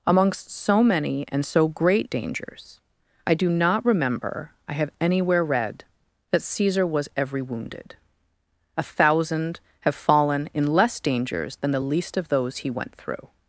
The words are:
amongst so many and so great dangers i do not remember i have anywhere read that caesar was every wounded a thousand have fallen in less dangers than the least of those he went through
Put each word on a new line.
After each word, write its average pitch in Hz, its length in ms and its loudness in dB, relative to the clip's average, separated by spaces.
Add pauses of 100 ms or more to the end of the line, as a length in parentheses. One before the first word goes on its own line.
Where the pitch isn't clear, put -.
amongst 190 420 2
so 214 340 2
many 147 460 0
and 143 160 -2
so 160 220 4
great 175 420 0
dangers - 720 -8 (460)
i 170 80 2
do 175 160 2
not 175 360 2
remember 156 640 0 (160)
i - 60 -8
have 147 260 -2
anywhere 180 440 2
read 123 400 -2 (480)
that 170 100 2
caesar 190 460 0
was 151 280 -2
every 135 260 -2
wounded - 540 -10 (800)
a 160 60 -2
thousand 160 760 0 (220)
have 147 140 0
fallen 147 580 2
in 147 140 0
less 180 320 2
dangers 123 580 -4
than 143 140 -2
the 135 80 0
least 143 380 -4
of 175 120 -4
those 131 300 -2
he 135 120 -6
went - 240 -8
through - 360 -10 (180)